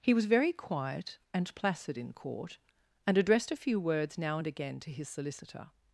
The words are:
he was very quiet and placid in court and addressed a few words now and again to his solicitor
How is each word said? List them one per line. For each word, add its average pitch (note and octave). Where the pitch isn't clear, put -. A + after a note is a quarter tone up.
he B3
was A3+
very A#3+
quiet D3
and F3+
placid D#3+
in A#2+
court C3
and F#3+
addressed G#3
a D#4+
few A#3
words D#3
now D#3
and D#3
again C#3
to D#3
his C#3
solicitor -